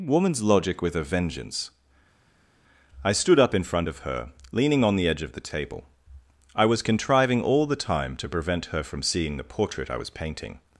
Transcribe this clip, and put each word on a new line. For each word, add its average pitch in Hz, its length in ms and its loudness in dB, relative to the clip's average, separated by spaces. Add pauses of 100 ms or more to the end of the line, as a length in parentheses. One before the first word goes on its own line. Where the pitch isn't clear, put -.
Woman's 156 360 2
logic 95 420 2
with 85 140 -2
a 80 80 0
vengeance! 78 680 -4 (1300)
I 98 80 2
stood 160 280 6
up 120 140 6
in 92 100 2
front 85 260 0
of 76 120 -8
her, 62 300 -6 (220)
leaning 139 320 2
on 101 120 4
the 87 120 2
edge 78 160 0
of - 80 -10
the - 80 -12
table. - 460 -8 (720)
I 110 100 4
was 113 180 2
contriving 123 580 2
all 147 240 2
the 143 100 -2
time 69 420 -2
to - 120 -10
prevent 85 360 -2
her 78 180 -4
from - 180 -10
seeing 76 360 -2
the 67 60 -10
portrait - 460 -4
I 62 80 -4
was 58 160 -8
painting. - 480 -10 (220)